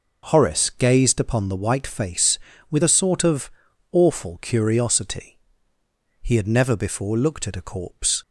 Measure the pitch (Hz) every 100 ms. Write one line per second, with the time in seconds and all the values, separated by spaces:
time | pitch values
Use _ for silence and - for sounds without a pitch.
0 | _ _ - 156 101 - - - 127 131
1 | 131 - - 117 98 95 104 135 - -
2 | 98 87 - - - - _ 151 160 -
3 | 190 170 170 143 - - _ _ _ 175
4 | 175 - 90 87 - 117 110 113 120 -
5 | - - - _ _ _ _ _ _ _
6 | _ _ - 117 98 117 131 107 98 -
7 | 101 113 147 143 - 90 - 95 87 _
8 | - - -